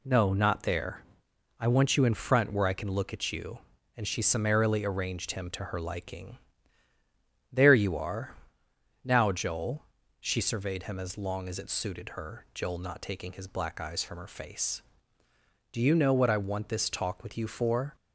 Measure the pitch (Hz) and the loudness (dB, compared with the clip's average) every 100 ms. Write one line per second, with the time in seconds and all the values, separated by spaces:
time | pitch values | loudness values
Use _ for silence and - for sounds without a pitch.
0 | 131 127 101 98 104 - - 85 92 - | 4 4 6 4 4 2 0 0 -2 -8
1 | - _ _ _ _ _ 117 127 135 - | -16 _ _ _ _ _ 2 4 4 6
2 | 127 107 - 123 104 101 95 95 101 95 | 4 2 4 2 4 2 2 2 -2 -2
3 | 95 104 - 82 82 120 - _ _ - | -2 -4 -6 -6 -8 -12 -16 _ _ -8
4 | 104 - 104 117 107 107 113 107 104 95 | -6 0 2 2 4 4 4 2 0 -2
5 | 92 90 - - 90 - 95 90 82 87 | -4 -6 -6 -6 -6 -8 -6 -4 -4 -6
6 | - - 95 123 _ _ _ _ _ _ | -10 -14 -14 -16 _ _ _ _ _ _
7 | _ _ _ _ _ 120 143 127 101 80 | _ _ _ _ _ 6 8 8 6 0
8 | 82 104 131 - - _ _ _ _ _ | -4 -6 -8 -16 -20 _ _ _ _ _
9 | 127 123 107 95 92 82 87 147 - _ | 2 4 4 2 -2 -2 -4 -6 -12 _
10 | _ _ - - - 107 98 95 - 95 | _ _ -4 -2 -2 -2 -4 -6 -6 -6
11 | 92 - 95 95 92 92 - - 104 87 | -6 -6 -6 -6 -6 -8 -8 -6 -6 -8
12 | 90 - 78 120 - - 92 87 90 - | -10 -10 -10 -12 -14 -6 -4 -4 -6 -8
13 | - 95 92 92 95 95 82 - 80 85 | -8 -8 -8 -10 -8 -6 -6 -6 -6 -6
14 | - 87 87 - 78 - - - _ _ | -8 -10 -12 -12 -12 -6 -6 -6 _ _
15 | _ _ _ _ _ _ _ 117 127 165 | _ _ _ _ _ _ _ 0 2 4
16 | 139 131 123 107 101 104 107 110 - - | 4 4 4 2 0 -4 -2 -2 -2 -2
17 | 92 - 104 - 110 - 117 117 143 - | -4 -4 -10 -6 -6 -2 0 0 -2 -10
18 | _ | _